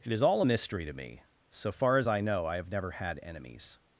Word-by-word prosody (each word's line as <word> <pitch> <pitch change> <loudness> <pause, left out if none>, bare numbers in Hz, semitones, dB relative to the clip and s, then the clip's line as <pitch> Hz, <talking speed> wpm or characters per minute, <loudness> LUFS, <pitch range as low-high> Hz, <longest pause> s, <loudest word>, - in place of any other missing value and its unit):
It 120 - -7
is 110 - +1
all - - +6
a - - +4
mystery 115 -9 +1
to 75 - -8
me. 65 -3 -13 0.3
So - - -4
far 130 0 +3
as 135 -3 +3
I 110 -3 +2
know 100 -4 0
I 85 +2 -2
have 90 0 -8
never 95 -2 -4
had 90 -2 -6
enemies. 65 -8 -9
90 Hz, 255 wpm, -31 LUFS, 80-110 Hz, 0.3 s, all